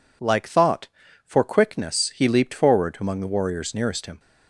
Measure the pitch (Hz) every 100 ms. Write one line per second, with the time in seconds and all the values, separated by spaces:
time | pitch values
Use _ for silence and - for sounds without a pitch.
0 | _ _ 117 107 - - 170 107 - _
1 | _ _ _ 139 - - 214 - 85 -
2 | - - 127 123 127 - 147 113 85 -
3 | 98 95 95 98 95 87 80 104 117 -
4 | - 80 _ _